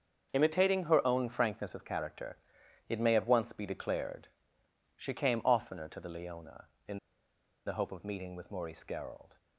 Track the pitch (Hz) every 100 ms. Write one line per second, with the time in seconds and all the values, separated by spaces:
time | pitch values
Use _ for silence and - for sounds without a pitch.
0 | _ _ _ 135 156 170 190 190 160 160
1 | 131 127 120 - 117 101 101 95 - 90
2 | 78 - 57 - _ _ - - _ 110
3 | 117 113 104 123 110 - 98 95 - 87
4 | 55 50 - _ _ _ _ _ _ _
5 | - 127 139 117 - 120 - 87 78 -
6 | 85 85 87 85 78 58 - _ - 101
7 | _ _ _ _ _ _ - 95 98 90
8 | 104 98 92 90 87 98 82 80 - 82
9 | 67 55 - - _